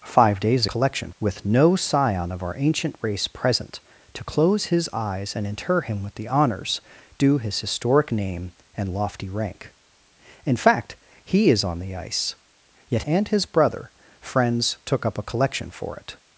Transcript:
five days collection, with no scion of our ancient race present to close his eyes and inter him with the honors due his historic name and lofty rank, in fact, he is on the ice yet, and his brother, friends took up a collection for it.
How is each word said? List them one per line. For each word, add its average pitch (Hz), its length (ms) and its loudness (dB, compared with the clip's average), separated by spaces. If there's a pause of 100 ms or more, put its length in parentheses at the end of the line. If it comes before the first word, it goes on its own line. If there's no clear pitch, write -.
five 107 360 4
days 113 260 2
collection, 117 560 -2
with 104 260 -4
no 139 300 6
scion 101 560 0
of 92 100 -8
our 87 140 -6
ancient 156 460 -2
race 104 260 -4
present - 520 -2 (340)
to - 100 -12
close 185 420 2
his 170 260 0
eyes 104 440 -4
and 107 100 -2
inter 160 360 -2
him 101 200 -4
with 98 140 -8
the 110 120 -10
honors 127 520 0 (380)
due 139 200 4
his 110 220 -4
historic 127 520 0
name 92 400 -4 (240)
and 95 180 -2
lofty 101 340 -4
rank, 98 440 -8 (760)
in 127 100 4
fact, - 400 4 (280)
he 196 260 4
is 101 140 4
on 87 160 -4
the 92 160 -8
ice - 400 -6 (520)
yet, 117 180 0
and 185 240 0
his 208 160 2
brother, 135 460 2 (300)
friends 120 640 0
took - 200 -2
up 110 140 -2
a 120 40 -8
collection 117 480 -2
for - 260 -10
it. - 200 -16 (200)